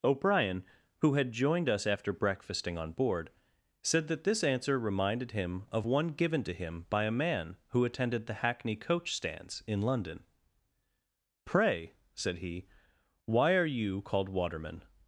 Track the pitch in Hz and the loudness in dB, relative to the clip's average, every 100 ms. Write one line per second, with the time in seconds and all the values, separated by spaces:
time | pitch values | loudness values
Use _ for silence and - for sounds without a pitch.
0 | 131 139 190 196 104 92 - - _ _ | 4 4 4 4 4 0 -6 -20 _ _
1 | 156 143 123 113 135 170 151 104 104 101 | 2 4 0 0 2 2 2 0 0 0
2 | - 92 101 95 - 92 90 85 80 80 | -2 0 0 0 -4 -4 -4 -4 -6 -2
3 | 131 90 82 _ _ _ _ _ - 165 | 0 0 -4 _ _ _ _ _ 0 0
4 | 156 156 190 220 151 127 - 135 110 98 | 0 -2 0 2 2 0 0 0 2 2
5 | 98 117 123 107 90 92 104 113 113 135 | 2 0 -2 -2 -2 -4 -4 -2 0 0
6 | 165 143 165 156 101 85 85 85 - 104 | 0 -2 0 0 -4 -6 -6 -8 0 0
7 | 107 117 165 120 82 - _ 120 120 - | 2 0 0 -2 -4 -12 _ 0 2 0
8 | 123 117 113 110 120 120 117 107 - 170 | -2 -2 -4 -2 -2 -2 -4 -4 -2 -2
9 | 175 - 82 80 - - - 104 107 131 | -2 -6 -6 -8 -12 -12 -2 0 0 -2
10 | 85 80 - _ _ _ _ _ _ _ | -4 -10 -16 _ _ _ _ _ _ _
11 | _ _ _ _ - 180 214 90 82 _ | _ _ _ _ 0 2 4 0 -6 _
12 | _ - 98 87 90 87 - - _ _ | _ -6 -4 -4 -6 -8 -12 -20 _ _
13 | _ _ - 113 151 185 165 123 104 95 | _ _ 0 2 4 2 0 0 -2 -2
14 | - 98 98 92 87 80 80 82 - _ | 0 0 0 0 -2 -4 -8 -10 -16 _